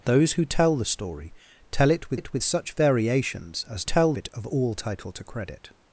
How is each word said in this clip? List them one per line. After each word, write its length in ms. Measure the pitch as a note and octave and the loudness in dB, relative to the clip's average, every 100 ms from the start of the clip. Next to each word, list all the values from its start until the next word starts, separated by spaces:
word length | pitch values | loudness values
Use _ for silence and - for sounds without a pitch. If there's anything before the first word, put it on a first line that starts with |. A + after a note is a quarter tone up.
Those 280 | - B2+ D#3 | 4 4 4
who 120 | - | 2
tell 320 | D#3+ - E3 D3 | 0 4 4 2
the 80 | |
story 480 | G#2+ - F#2+ D2+ D#2+ - - _ _ | -2 -4 -6 -10 -12 -16 -20 _ _
tell 220 | - C#3 | 4 4
it 180 | E3+ - | 4 -2
with 120 | |
it 180 | C3 - | -8 -4
with 120 | C3+ | -4
such 300 | - E3+ - | -2 -4 -4
variations 920 | - D3+ B2 A2 C3 - F#2+ E2+ E2 - | 0 2 4 2 0 -2 -8 -12 -12 -10
as 160 | G2+ | -8
tell 320 | - E3 E3 | 0 4 4
it 140 | B2 - | 0 -6
of 140 | - | -10
all 300 | G#2+ C#3 B2 | -4 0 0
title 380 | G#2+ - G2 G2+ | -2 -6 -8 -10
to 120 | - | -12
credit. 500 | - A#2+ F2 - - _ _ | -12 -10 -10 -12 -20 _ _